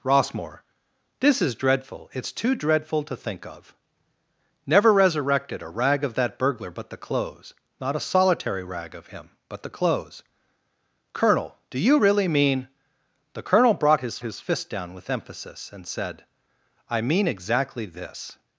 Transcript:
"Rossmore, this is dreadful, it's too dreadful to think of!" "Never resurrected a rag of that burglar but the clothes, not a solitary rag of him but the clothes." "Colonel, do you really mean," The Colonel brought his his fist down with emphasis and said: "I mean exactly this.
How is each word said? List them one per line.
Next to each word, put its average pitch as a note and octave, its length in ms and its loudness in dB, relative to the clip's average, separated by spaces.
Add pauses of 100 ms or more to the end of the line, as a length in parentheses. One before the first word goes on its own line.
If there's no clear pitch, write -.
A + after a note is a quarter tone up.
"Rossmore, G#2+ 600 0 (560)
this C4+ 240 4
is C3+ 100 0
dreadful, B2+ 580 0
it's B2 200 -6
too B3+ 240 0
dreadful D#3 480 0
to C#3 120 -6
think G2+ 300 -8
of!" D#2+ 300 -16 (920)
"Never G3+ 260 6
resurrected C#3+ 720 2
a E2 80 -8
rag C3 340 0
of A#2+ 120 -4
that B2 240 -2
burglar A2+ 320 0
but G#2+ 180 -12
the - 80 -10
clothes, F2+ 560 -6 (260)
not C3+ 160 -4
a C#3+ 120 -6
solitary E3 560 2
rag E2+ 320 -10
of E2+ 140 -16
him D#2+ 200 -14 (180)
but - 140 -10
the - 80 -10
clothes." A#2 540 -2 (920)
"Colonel, C#3 460 0 (100)
do - 80 -8
you B3 220 4
really G3+ 320 4
mean," C#3 400 2 (640)
The A2+ 100 -12
Colonel A#3 300 4
brought D3+ 260 4
his B2 220 -8
his A2+ 240 -8
fist - 260 -4
down F2+ 260 -6
with F#2 160 -12
emphasis - 600 -10
and F#2+ 160 -14
said: F2+ 380 -8 (640)
"I A#2 100 -2
mean D#3+ 260 0
exactly A2+ 600 -4
this. F2 500 -14 (220)